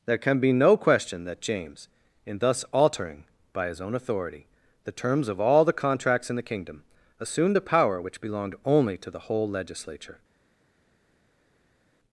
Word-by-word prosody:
There 120 -1 +1
can 135 +4 +1
be 130 +1 +4
no 140 +12 +7
question 95 - +1
that 85 -1 -10
James, 90 -10 -7 0.4
in 105 -1 -10
thus 130 +2 +1
altering, 85 - +1 0.3
by 90 -1 -3
his 85 0 -9
own 100 +5 -8
authority, 120 -8 -6 0.4
the - - -9
terms 135 +4 -1
of 105 -3 -5
all 145 +9 +6
the 170 +1 +2
contracts 130 -3 0
in 120 - -3
the 120 - -3
kingdom, 95 -11 -10 0.4
assumed 185 +6 +1
a 195 - +4
power 160 - +2
which 95 +4 -11
belonged 105 -3 -7
only 135 -9 +3
to - - -13
the - - -13
whole 110 -1 -3
legislature. 95 -2 -10
120 Hz, 165 wpm, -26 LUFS, 95-135 Hz, 0.4 s, no